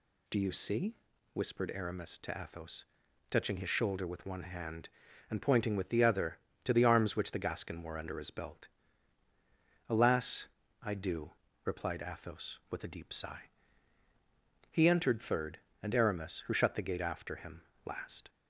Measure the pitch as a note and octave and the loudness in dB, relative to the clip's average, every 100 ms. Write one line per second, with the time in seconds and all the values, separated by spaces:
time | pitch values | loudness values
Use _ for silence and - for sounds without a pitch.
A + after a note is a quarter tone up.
0 | _ _ _ G#2 G2 - - G#2+ G3+ - | _ _ _ 0 2 2 2 0 -2 -6
1 | _ _ _ - F#2+ - F#2 F#2+ F2+ F2+ | _ _ _ -2 -2 -2 -6 -4 -6 -6
2 | E2 - - F2+ F2 - E2 - - _ | -8 -8 -6 -6 -6 -10 -10 -10 -12 _
3 | _ _ _ A#2 - F#2+ F#2 - A2 F#2 | _ _ _ 0 0 -4 -2 0 0 0
4 | F2+ F2 G2 F#2 F2 F2 E2 E2 - _ | -4 -6 -6 -8 -6 -8 -8 -8 -12 _
5 | - - - G#2+ - B2 A2+ G#2 F#2 A#2 | -20 -20 -6 -2 4 4 4 0 0 4
6 | A#2 G2 E2 - _ _ - A#2 A#2+ A#2 | 4 4 -2 -4 _ _ 2 6 8 8
7 | G#2+ A2 G2 G2 F2+ E2 - E2+ E2 D#2+ | 6 0 -2 -2 -2 -4 -4 -6 -6 -6
8 | D#2 D#2 D2+ - D#2+ D2+ - _ _ _ | -4 -6 -6 -6 -8 -10 -20 _ _ _
9 | _ _ _ _ _ _ _ _ - A2+ | _ _ _ _ _ _ _ _ 0 4
10 | A#2 B2+ - - - _ _ _ A2 G2+ | 6 6 2 -2 -6 _ _ _ -6 -2
11 | F#2+ E2 D#2 - _ _ - - F#2+ F2 | -2 -2 -6 -14 _ _ -6 -4 -4 -4
12 | F2 E2+ F2 E2 - - _ - E2+ E2+ | -6 -8 -10 -10 -10 -12 _ -8 -6 -10
13 | E2 - - - - _ _ _ _ _ | -4 -4 -4 -10 -16 _ _ _ _ _
14 | _ _ _ _ _ _ _ - D#3+ F3 | _ _ _ _ _ _ _ 6 6 6
15 | C3+ A#2 - F2 D#2 D#2+ _ _ G#2 A#2+ | 4 0 0 -2 -2 -10 _ _ 0 4
16 | A2+ F2+ D#2+ - - A2 A2+ - F#2+ F2 | 4 2 -4 -6 -2 2 2 2 -2 -2
17 | F2 E2+ - D#2+ E2+ E2 _ _ - - | -2 -4 -8 -10 -10 -14 _ _ -10 -10
18 | - - - _ | -10 -14 -16 _